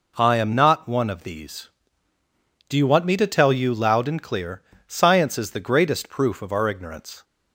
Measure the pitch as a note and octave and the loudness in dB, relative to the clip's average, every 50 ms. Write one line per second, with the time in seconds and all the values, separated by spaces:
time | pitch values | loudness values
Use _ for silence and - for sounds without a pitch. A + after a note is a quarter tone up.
0 | _ _ _ - A#2 A#2 A#2+ A2+ A2 A2 A2 B2 C#3+ D3+ D#3+ - - - A#2+ B2 | _ _ _ 0 2 2 2 2 0 0 2 4 4 4 4 2 -2 -4 -2 -2
1 | A#2 G#2+ F#2+ E2+ - F#2+ E2 D#2 D2+ C#2+ - - - _ _ _ _ _ _ _ | -2 -2 -6 -8 -12 -14 -14 -14 -14 -16 -16 -18 -18 _ _ _ _ _ _ _
2 | _ _ _ _ _ _ _ _ _ _ _ _ _ _ C#3 C#3+ C#3+ C3 C#3+ E3 | _ _ _ _ _ _ _ _ _ _ _ _ _ _ 0 0 2 4 4 2
3 | F3 F3+ F#3+ F#3+ A3 F#3+ - - D3 C3+ C3 B2+ B2+ B2+ A#2+ G#2+ A2+ A2 A2 A#2 | 2 0 0 0 0 0 4 4 4 4 4 2 0 -2 -2 0 2 2 2 2
4 | A#2+ C#3+ D#3+ D#3+ - - B2 G2 F2 E2+ F#2+ - _ _ _ _ _ _ - - | 0 -2 -6 -6 -6 -6 -6 -6 -6 -8 -10 -14 _ _ _ _ _ _ -2 2
5 | - E3+ F#3 F#3 D#3+ B2 - - A2 - - G#2+ F2+ - B2 C#3+ - A#2+ C3 - | 4 4 4 4 2 0 -4 -6 -8 -6 -8 -10 -4 0 2 2 2 0 -2 -6
6 | - - - - C3+ B2 F#2+ - G#2 F#2 G2+ G2+ A2 G#2+ G2+ F#2 F2+ E2 D#2+ - | -8 -10 -4 -2 -2 -2 -2 -6 -8 -4 -2 -2 -2 -2 -4 -6 -12 -14 -14 -14
7 | _ - - - _ _ _ _ _ _ | _ -18 -20 -20 _ _ _ _ _ _